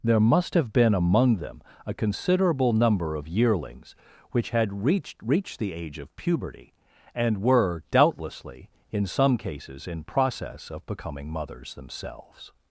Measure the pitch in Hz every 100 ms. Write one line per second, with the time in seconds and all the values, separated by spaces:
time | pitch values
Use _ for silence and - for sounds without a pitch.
0 | 113 113 110 160 - 180 127 123 117 98
1 | 87 107 131 104 65 60 - - - 98
2 | 107 98 - 180 185 135 127 110 117 101
3 | 82 78 76 92 120 95 62 62 - -
4 | - - _ 120 - 117 110 98 113 190
5 | - - 107 170 - - 101 82 82 73
6 | 71 - - 160 85 62 - _ _ _
7 | - 123 117 101 113 127 95 85 - 123
8 | 160 78 80 - 71 64 82 _ _ 104
9 | 98 - 139 120 92 71 - 69 - 82
10 | 78 - 131 - 58 - - 78 - 104
11 | 80 71 73 80 73 64 65 - 65 -
12 | - 57 - - - _ _